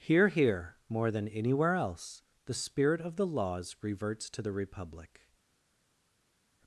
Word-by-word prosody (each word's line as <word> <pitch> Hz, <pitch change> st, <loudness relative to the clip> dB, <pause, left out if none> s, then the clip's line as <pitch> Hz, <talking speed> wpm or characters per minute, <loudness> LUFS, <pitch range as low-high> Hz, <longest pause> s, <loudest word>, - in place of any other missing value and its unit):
Here 180 Hz, +6 st, +7 dB
here, 110 Hz, -, +2 dB
more 115 Hz, 0 st, +1 dB
than 105 Hz, -1 st, -2 dB
anywhere 130 Hz, +11 st, +2 dB
else, 95 Hz, -, -4 dB, 0.2 s
the -, -, -4 dB
spirit 150 Hz, +4 st, +2 dB
of 170 Hz, -1 st, -8 dB
the 200 Hz, -, +2 dB
Laws 90 Hz, -, -3 dB
reverts 105 Hz, +1 st, -4 dB
to 130 Hz, -, -7 dB
the 105 Hz, -2 st, -4 dB
Republic. 90 Hz, -5 st, -9 dB
110 Hz, 135 wpm, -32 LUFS, 95-155 Hz, 0.2 s, Here